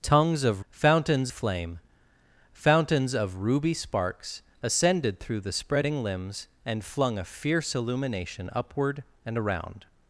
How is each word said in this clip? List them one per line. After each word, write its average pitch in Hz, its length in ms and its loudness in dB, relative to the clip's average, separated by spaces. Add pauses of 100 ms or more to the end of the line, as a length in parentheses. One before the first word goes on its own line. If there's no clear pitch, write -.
Tongues 151 420 4
of 101 260 2
fountains 151 600 2
flame, 87 520 -4 (720)
fountains 151 640 4
of 101 240 -2
ruby 143 360 2
sparks, - 680 -4 (220)
ascended 143 560 2
through 110 220 -4
the 95 100 -4
spreading 143 520 0
limbs 95 440 -4 (180)
and 110 180 -4
flung 127 340 0
a 95 60 -4
fierce 151 520 -2
illumination 120 760 -4
upward 139 500 -4 (220)
and 113 120 -4
around. 101 480 -4 (240)